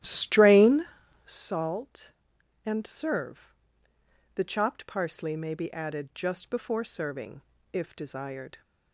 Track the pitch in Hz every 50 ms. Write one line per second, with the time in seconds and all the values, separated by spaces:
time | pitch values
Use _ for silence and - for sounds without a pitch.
0 | - - - - - - - 208 214 202 202 202 208 233 277 302 349 - - -
1 | _ _ _ _ _ - - - - - 202 165 160 160 170 214 277 _ _ -
2 | - - _ _ _ _ _ _ _ _ _ _ _ 220 214 220 214 - - -
3 | - 320 285 170 131 123 - - - - _ _ _ _ _ _ _ _ _ _
4 | _ _ _ _ _ _ _ - 185 - - 214 208 240 - - - - - 202
5 | 180 160 - - - 156 156 156 160 160 160 156 165 165 - 165 160 156 151 147
6 | 147 139 _ - - 180 180 - - _ - 240 - - 226 220 233 - - -
7 | 160 147 139 135 113 101 - 139 _ _ _ _ _ _ - 185 165 - - -
8 | 156 135 - 135 139 139 135 135 131 - - - _ _ _ _ _ _